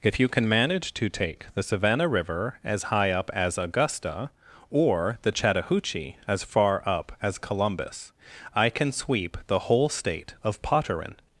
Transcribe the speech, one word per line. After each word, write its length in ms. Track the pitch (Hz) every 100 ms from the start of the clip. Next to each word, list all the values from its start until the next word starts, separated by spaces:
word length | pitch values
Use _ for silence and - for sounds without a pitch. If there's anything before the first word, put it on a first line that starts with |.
If 160 | 107 -
you 80 | 127
can 220 | - 113
manage 460 | 110 135 185 -
to 140 | - 107
take 360 | - 90 76 -
the 80 | -
Savannah 460 | 95 101 104 123 170
River 480 | 107 85 85 113 -
as 260 | 107 104 -
high 220 | 107 98
up 180 | 92 -
as 240 | 95 90 90
Augusta, 720 | 87 120 147 - 87 78 139 _ - - -
or 480 | 143 160 87 90 117
the 100 | 110
Chattahoochee 880 | - 110 95 - - - 87 69 - -
as 160 | 101
far 380 | - 110 101 98 101
up 240 | 87 - -
as 160 | 104 -
Columbus, 720 | - 98 104 90 - - - _ - - -
I 160 | 107 117
can 200 | - 143
sweep 460 | - - 120 87 -
the 140 | - 95
whole 300 | - 120 147
State 440 | - 101 80 - -
of 160 | 110 -
Potterin." 540 | - 151 151 85 - - _ _